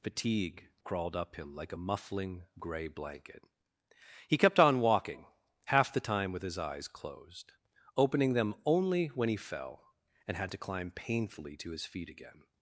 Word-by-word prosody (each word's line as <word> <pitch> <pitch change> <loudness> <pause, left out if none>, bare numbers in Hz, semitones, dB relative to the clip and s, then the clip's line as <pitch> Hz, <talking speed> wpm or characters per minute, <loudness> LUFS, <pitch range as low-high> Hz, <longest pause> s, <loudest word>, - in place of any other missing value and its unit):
Fatigue 105 -8 -2
crawled 85 -1 -4
up 85 -1 -5
him 75 -4 -12
like 75 +1 -10
a - - -8
muffling, 95 0 -5
gray 80 -1 -6
blanket. 75 -1 -12 0.8
He 155 - +4
kept 195 -2 +7
on 145 -6 +9
walking, 110 -4 +2 0.4
half 135 -1 +5
the - - +1
time 100 -4 -1
with 90 - -6
his 95 -3 -6
eyes - - -5
closed. 90 - -14 0.5
Opening 135 -1 +4
them 110 -3 +1
only 175 +2 +3
when 120 -5 -1
he 110 - +1
fell 65 -9 -10 0.4
and - - -4
had - - -4
to - - -7
climb 90 -2 -6
painfully 95 -10 -5
to 85 - -9
his 80 - -6
feet 90 -3 -9
again. - - -18
100 Hz, 165 wpm, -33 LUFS, 85-125 Hz, 0.8 s, on